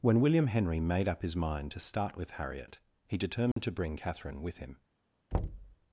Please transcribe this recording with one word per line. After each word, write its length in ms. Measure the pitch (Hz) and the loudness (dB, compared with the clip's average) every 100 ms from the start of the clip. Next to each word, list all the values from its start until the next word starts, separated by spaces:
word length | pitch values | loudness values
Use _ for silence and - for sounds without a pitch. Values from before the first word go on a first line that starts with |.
When 180 | 120 113 | 6 6
William 280 | 143 165 143 | 6 6 4
Henry 320 | 113 92 80 | 2 2 2
made 280 | 82 90 95 | 2 4 2
up 140 | 85 | 0
his 140 | 87 | -2
mind 360 | 85 80 73 73 | 0 0 -2 -6
to 80 | 92 | -4
start 360 | - 110 101 | -4 -2 -4
with 240 | - 92 - | -6 -10 -6
Harriet, 400 | 69 67 - - _ _ _ | -6 -8 -12 -20 _ _ _
he 80 | 95 | -4
determined 440 | 92 - 120 120 | -2 0 0 0
to 80 | - | -4
bring 260 | 87 82 | -2 -4
Catherine 480 | 76 87 85 - 71 | -4 -6 -6 -10 -8
with 160 | 85 - | -8 -8
him. 180 | 65 65 _ _ _ _ _ - - - - - _ | -14 -14 _ _ _ _ _ -2 -2 -10 -18 -20 _